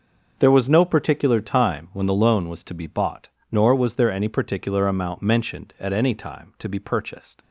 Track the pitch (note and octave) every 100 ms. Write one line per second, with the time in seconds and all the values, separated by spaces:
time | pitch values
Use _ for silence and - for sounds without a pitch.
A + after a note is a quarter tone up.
0 | _ _ _ _ C3+ C3+ A#2+ D#3 F3 D#3
1 | - D3 C#3 A2+ A2 C3 A2+ D2+ E2+ G2
2 | G2 G2 A2+ G#2+ E2+ E2+ - E2 E2 -
3 | F#2+ - _ _ _ G#2+ A2 C3 B2 -
4 | A#2+ G2 G#2+ C3 A#2 F#2+ - G2 G2 F#2+
5 | F2+ F2 G2+ A#2 - D#2+ - _ G2 G2
6 | C3 A2+ D#2 C2+ E2+ _ G#2 G2 - A2+
7 | - - - - _